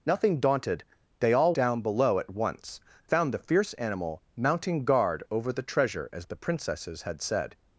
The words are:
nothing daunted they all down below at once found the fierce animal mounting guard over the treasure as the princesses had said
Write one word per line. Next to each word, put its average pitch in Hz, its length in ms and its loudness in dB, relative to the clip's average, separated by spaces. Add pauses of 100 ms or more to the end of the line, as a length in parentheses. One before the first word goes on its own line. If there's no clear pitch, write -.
nothing 180 340 2
daunted 131 440 2 (360)
they 117 140 4
all 156 200 4
down 123 280 2
below 107 380 2
at - 100 -6
once 98 520 -6 (240)
found 160 260 0
the - 60 -4
fierce 190 360 0
animal 92 480 -6 (120)
mounting 151 500 -2
guard 104 460 2
over 113 220 -2
the 131 100 -4
treasure 101 480 -2
as 85 160 -10
the - 100 -10
princesses 82 680 -6
had 82 180 -8
said 95 340 -4 (240)